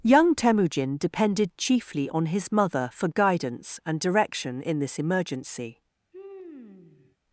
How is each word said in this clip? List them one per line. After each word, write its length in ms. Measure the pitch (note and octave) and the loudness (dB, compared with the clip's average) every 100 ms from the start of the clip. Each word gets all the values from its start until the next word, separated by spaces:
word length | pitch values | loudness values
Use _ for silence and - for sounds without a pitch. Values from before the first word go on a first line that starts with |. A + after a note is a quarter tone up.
Young 300 | A3+ C#4 E4+ | 8 6 6
Temujin 640 | D#4 A#3 G#3+ F3 - C3+ C#3+ | 4 4 4 2 0 -2 -2
depended 580 | - - G#3+ G3 G3+ - | -2 0 0 2 -2 -2
chiefly 500 | - B3 - D#3 C#3 | 0 0 0 -4 -2
on 160 | D#3+ | 0
his 260 | D#3+ G3 - | 0 -2 0
mother 380 | G#3 G3 C#3 B2 | 0 2 0 -4
for 200 | - F3 | -2 -2
guidance 720 | F3+ G3 F3 B2+ A#2+ - - | 2 2 2 -2 -8 -14 -12
and 160 | D#3+ D#3+ | -6 -2
direction 640 | F#3 G3 - - C3 B2+ | 0 0 0 -4 -8 -6
in 160 | E3 D3+ | -4 -2
this 200 | C#3 - | -2 -4
emergency. 840 | D#3 F#3 F3 C3 C3+ - A#2 A2+ _ _ _ F4+ G4 G4 F4 C#4+ A3 F#3+ E3 C#3+ C3+ _ _ | -2 0 -2 -6 -8 -10 -12 -12 _ _ _ -20 -18 -16 -16 -18 -20 -20 -20 -20 _ _ _